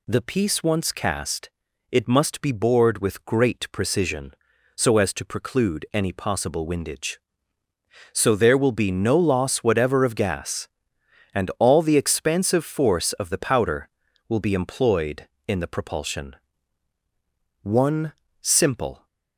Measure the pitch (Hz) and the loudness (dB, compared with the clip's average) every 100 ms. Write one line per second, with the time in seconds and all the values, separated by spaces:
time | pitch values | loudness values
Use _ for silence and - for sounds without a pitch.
0 | - 117 - 185 202 - 165 160 - - | -2 -2 -2 -4 -2 -2 -2 -2 -4 -4
1 | 98 73 73 - - _ _ _ _ 123 | -4 -4 -6 -10 -12 _ _ _ _ -2
2 | 117 127 156 - 151 110 113 123 117 101 | 2 2 2 -4 -6 0 2 4 4 2
3 | 95 - - 110 123 - - - 95 107 | -4 -6 -4 2 2 0 -10 -6 -4 -2
4 | 85 76 69 _ _ _ _ - 135 110 | -2 -4 -12 _ _ _ _ -2 2 4
5 | 98 - 98 101 - 131 107 78 - 107 | 2 -2 -10 -10 -4 0 0 -2 -4 -2
6 | 95 - 107 98 95 80 80 87 78 67 | -2 -4 -4 -4 -4 -6 -4 -6 -6 -8
7 | - - _ _ _ _ _ _ _ - | -10 -12 _ _ _ _ _ _ _ -20
8 | - - 123 104 113 135 135 110 101 92 | -10 0 2 4 4 6 2 0 -2 0
9 | 104 156 165 127 135 - 113 110 127 135 | 2 2 4 2 0 0 2 2 2 2
10 | 131 110 101 71 - - - _ _ _ | 2 0 -2 -2 -6 -10 -10 _ _ _
11 | _ _ _ 98 92 - 120 151 156 147 | _ _ _ -4 -4 2 4 6 6 2
12 | - - 156 170 190 175 - - 127 85 | 2 -2 0 0 0 -2 -2 0 2 2
13 | - - 95 92 - 131 90 73 - _ | -2 -6 -6 -6 0 0 0 -4 -8 _
14 | _ _ _ 113 104 95 87 - 127 90 | _ _ _ -4 0 -2 -2 0 2 2
15 | 78 71 - _ - 98 82 - - 80 | 0 -8 -16 _ -6 -4 -4 -8 -6 -8
16 | 73 - 69 - _ _ _ _ _ _ | -6 -10 -12 -18 _ _ _ _ _ _
17 | _ _ _ _ _ _ 101 113 139 156 | _ _ _ _ _ _ 0 2 2 0
18 | 156 _ _ _ - - 156 120 69 65 | -6 _ _ _ -2 2 2 0 -8 -10
19 | _ _ _ | _ _ _